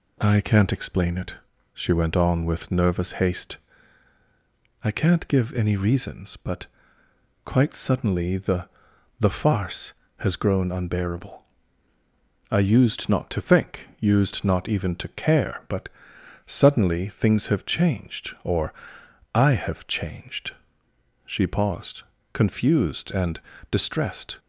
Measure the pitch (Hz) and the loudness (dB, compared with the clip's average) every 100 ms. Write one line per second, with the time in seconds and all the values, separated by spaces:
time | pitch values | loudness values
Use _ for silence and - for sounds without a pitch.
0 | _ _ 104 104 - 110 98 - - 95 | _ _ 2 2 4 4 4 0 -2 0
1 | 87 87 90 - _ _ _ - - 82 | -2 -2 -8 -14 _ _ _ -8 0 2
2 | 82 87 87 85 82 82 - 90 90 90 | 2 2 2 2 0 -4 -2 2 2 2
3 | 90 - 92 90 - - _ _ _ _ | -4 -2 -2 -2 -8 -14 _ _ _ _
4 | _ _ _ _ _ _ _ _ 107 - | _ _ _ _ _ _ _ _ -4 2
5 | 160 175 - 139 117 120 107 101 101 127 | 2 2 2 0 0 0 0 2 2 0
6 | - 64 98 - - 90 - _ _ _ | -2 -10 -14 -10 -8 -8 -10 _ _ _
7 | _ _ _ _ - 131 147 - - 127 | _ _ _ _ -4 0 0 -2 -2 0
8 | 110 90 87 92 95 90 - _ _ _ | 0 0 -2 -2 -2 -2 -4 _ _ _
9 | _ _ 104 - 151 113 95 - - _ | _ _ -2 2 0 0 -4 -8 -8 _
10 | _ _ 98 - 101 95 90 90 90 90 | _ _ -4 0 0 0 -2 -4 -4 -4
11 | 87 85 - - _ _ _ _ _ _ | -4 -6 -12 -18 _ _ _ _ _ _
12 | _ _ _ _ _ 104 98 117 120 - | _ _ _ _ _ 0 4 6 4 0
13 | - 101 - - - 175 - - - _ | 0 0 0 -8 2 2 2 -16 -20 _
14 | 104 101 98 - 101 92 - 101 92 85 | 2 4 2 0 0 0 0 -2 -2 -4
15 | - - - 156 110 - _ 95 - _ | -8 -4 0 2 0 -8 _ -6 -6 _
16 | - - - - - - 143 143 92 85 | -20 -20 -20 -20 -4 4 4 6 0 0
17 | 101 - 110 107 - 101 - - 170 113 | -4 0 2 2 2 -2 -2 0 0 0
18 | - - - - - 85 76 - - - | -8 -14 -14 -12 -2 -2 -2 -8 -20 -20
19 | - _ _ 110 143 117 - 80 - - | -20 _ _ 2 2 2 -2 -8 -8 -6
20 | 80 - - - - - _ _ _ _ | -6 -10 -12 -12 -12 -18 _ _ _ _
21 | _ _ - - 92 - 104 90 - - | _ _ -10 -2 -2 0 -2 -4 -10 -14
22 | _ _ _ - - - 135 160 85 - | _ _ _ 0 0 2 2 2 0 -4
23 | - 98 87 80 - - - 104 - 156 | -6 -4 -4 -6 -14 -20 -4 -2 -2 -4
24 | 120 - - - | -4 -6 -10 -12